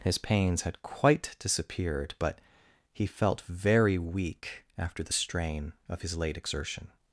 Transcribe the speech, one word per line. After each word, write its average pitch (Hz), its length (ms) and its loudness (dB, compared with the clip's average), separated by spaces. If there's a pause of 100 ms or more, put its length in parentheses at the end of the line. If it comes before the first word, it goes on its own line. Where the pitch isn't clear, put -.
His 92 140 4
pains 95 460 2
had - 180 -6
quite - 580 2
disappeared, 80 760 -2
but 78 220 0 (520)
he - 140 -2
felt - 360 0
very 101 560 4
weak 85 680 -4 (120)
after 85 260 -4
the - 100 -4
strain 78 640 -2 (140)
of 87 140 -8
his 85 160 -6
late 78 200 0
exertion. - 520 -6 (240)